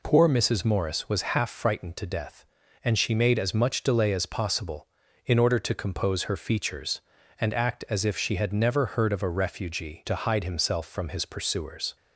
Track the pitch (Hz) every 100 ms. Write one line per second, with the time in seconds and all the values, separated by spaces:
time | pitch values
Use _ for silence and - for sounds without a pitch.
0 | - 151 165 131 - 107 110 104 80 -
1 | - 101 - - 120 - 117 107 85 -
2 | 87 87 69 - _ _ _ _ 123 113
3 | - 110 120 117 98 110 127 - - 117
4 | 107 95 - - 107 - 87 76 - _
5 | _ _ - 117 120 120 - 110 101 90
6 | 98 92 - 98 - 110 - 69 - -
7 | _ _ _ - 110 - 120 - - 104
8 | 104 95 - 92 101 104 117 135 123 -
9 | 110 98 95 87 95 - 87 - 80 78
10 | - 92 - 110 92 87 - 87 - -
11 | 85 82 - - - 95 76 - - -
12 | _